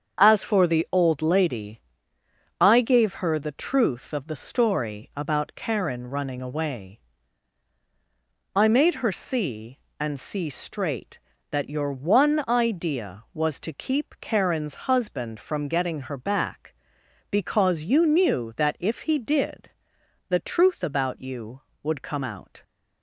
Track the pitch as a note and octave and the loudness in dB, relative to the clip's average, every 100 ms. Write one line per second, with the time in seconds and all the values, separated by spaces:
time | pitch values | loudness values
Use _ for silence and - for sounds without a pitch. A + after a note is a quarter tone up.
0 | _ - G#3+ G#3+ - G3+ F3 D#3+ - F#3 | _ 4 6 6 4 4 4 2 2 2
1 | E3+ D3+ D#3+ F#3+ F3 A#2+ G#2 A2+ _ _ | 4 2 2 2 2 -2 -8 -12 _ _
2 | _ _ _ _ _ _ F#3 A#3 A#3 B3 | _ _ _ _ _ _ 6 6 6 4
3 | G#3+ - E3+ D#3 D3 - - C4+ G3 A#2+ | 4 0 -2 0 -4 -8 -2 2 2 0
4 | - D3 D3+ D3+ - - A3+ E3+ A2+ G#2 | -6 -8 -6 -8 -4 0 2 2 -2 -6
5 | - - D3 D3+ - - - A3 F3 B2 | -10 -8 -2 -2 -2 -8 -4 -2 -2 -4
6 | B2 C#3 C3+ B2+ B2+ C#3+ D#3+ B2 F#2+ G2+ | -4 -4 -4 -6 -6 -4 -4 -6 -12 -18
7 | _ _ _ _ _ _ _ _ _ _ | _ _ _ _ _ _ _ _ _ _
8 | _ _ _ _ _ G3 A3 A#3 E4 - | _ _ _ _ _ 2 4 6 4 2
9 | A#3 - - B3+ E3 G#2+ A2 C3 _ _ | -4 -4 -4 -2 -2 -6 -10 -16 _ _
10 | D3+ C#3+ - G3+ D#3+ - - - F3+ A#2+ | -4 -4 -6 -4 -4 -6 -10 -4 -4 -4
11 | - - _ _ _ D3 - D3+ C#3+ C3+ | -10 -20 _ _ _ -4 -2 -4 -4 -4
12 | D3 A#3 D4 D4+ C4 A#3+ A#3 F3+ F3 C3+ | 4 4 4 2 0 0 0 -2 -2 -2
13 | G2+ G2 - D#3 D#3+ D3+ - - - C4+ | -6 -10 -14 -2 -2 -2 -10 -8 -4 -4
14 | - - - G#3+ F#3 D#3+ D3+ - - B3+ | -4 -16 -2 0 2 0 -4 -8 0 0
15 | G#3+ C3+ A#2 A2 - D3+ D3 E3 F3 D#3 | 0 -6 -6 -8 -6 -4 0 -2 -2 -6
16 | B2+ C#3 G3 G3+ G#2 - - _ _ _ | -6 -6 -2 -2 -2 -8 -20 _ _ _
17 | _ _ _ G#3 - A3 F#3 E3 D#3+ C#4+ | _ _ _ -4 0 2 2 0 0 2
18 | E4 D#4 F#4 D3 A#2 - D3+ - F#3 - | 4 4 2 0 -4 -2 -2 0 -4 -2
19 | - D4+ A3 D4+ F3+ - - _ _ _ | -2 -2 0 0 0 -6 -20 _ _ _
20 | _ _ _ F3+ - - F#4 - D#3 C#3 | _ _ _ -2 0 4 4 4 -4 0
21 | C3 - C3 B2 A2 B2+ _ _ D3+ D#3 | -2 -4 -8 -6 -8 -12 _ _ -4 -4
22 | - C#3+ C3 G2+ - - _ _ _ _ | -4 -4 -4 -6 -14 -20 _ _ _ _